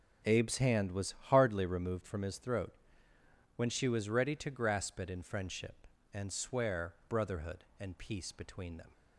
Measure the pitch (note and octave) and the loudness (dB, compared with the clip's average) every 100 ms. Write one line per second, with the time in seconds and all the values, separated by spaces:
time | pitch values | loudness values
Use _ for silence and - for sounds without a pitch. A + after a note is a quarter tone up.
0 | _ _ - A2+ A2+ - C3 A2 G2 F#2 | _ _ 4 4 4 2 4 4 2 -2
1 | F#2 - - C3+ C3 G2+ F2+ F2+ F2+ F2+ | -4 -8 6 8 8 4 0 0 -2 -4
2 | - G#2 G2 - B2 A#2 E2+ - - - | -4 -4 -4 -6 -2 -2 -2 -10 -20 -20
3 | - - - - _ - A#2+ - C3 A#2 | -20 -20 -20 -20 _ -4 -2 0 0 0
4 | G2+ A#2 C3 D3+ D3+ B2+ A2+ G2+ - - | 2 2 2 -2 -6 0 0 2 -2 -6
5 | F2+ F2+ - G#2 F#2 - - - - _ | -6 -6 -6 -6 -4 -6 -10 -14 -20 _
6 | _ G#2 G2+ - - B2 A2+ F2+ E2+ - | _ -8 -6 -6 -4 -2 0 -2 -4 -10
7 | - A#2 G2+ F2+ D#2+ F2+ - - F#2+ E2+ | -2 -2 0 -4 -6 -10 -14 -12 -10 -10
8 | - G#2 - - F2+ - F2 E2 - - | -8 -6 -6 -12 -12 -10 -10 -10 -16 -20
9 | _ | _